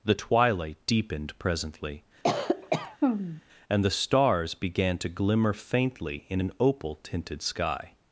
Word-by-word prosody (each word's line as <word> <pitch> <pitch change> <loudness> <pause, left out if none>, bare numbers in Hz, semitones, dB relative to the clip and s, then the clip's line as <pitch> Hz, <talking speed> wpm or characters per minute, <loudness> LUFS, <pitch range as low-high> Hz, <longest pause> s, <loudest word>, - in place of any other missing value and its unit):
The 105 - +4
twilight 100 -7 +2
deepened 105 -10 -1
presently, 80 -3 -4 1.6
and 105 0 +2
the 100 - +3
stars 95 -8 +3
began 90 0 -1
to 90 - -3
glimmer 105 +4 +2
faintly 125 - -2
in 95 -1 -1
an 95 0 0
opal 120 - +1
tinted 85 +2 -8
sky. - - -3
95 Hz, 120 wpm, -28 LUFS, 80-110 Hz, 1.6 s, The